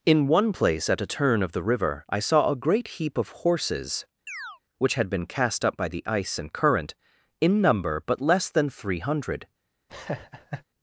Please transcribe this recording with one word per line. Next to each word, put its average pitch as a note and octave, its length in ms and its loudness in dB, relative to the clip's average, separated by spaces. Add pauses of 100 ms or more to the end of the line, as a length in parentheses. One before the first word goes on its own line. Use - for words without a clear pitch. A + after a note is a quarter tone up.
In D#3 240 4
one G3+ 240 4
place E2 380 0
at G2 120 2
a G#2 40 -2
turn A#2 380 2
of F2 80 -2
the F2+ 100 -2
river F2 480 0
I - 80 0
saw D3+ 320 2
a C#3+ 60 0
great E3 440 -2
heap D3+ 200 -2
of - 260 -6
horses, D#2+ 640 -2 (720)
which - 160 2
had A2 120 0
been F2+ 200 -2
cast - 360 -2
up A2 140 -2
by F2+ 100 -4
the D#2+ 200 -6
ice G2+ 320 -4
and D2+ 120 -8
current, A2+ 440 0 (420)
in F#3+ 220 2
number F#2 460 0
but B2 160 -2
less F3 260 2
than D3 220 0
three F#2+ 300 -4
hundred. B2 480 -4 (1300)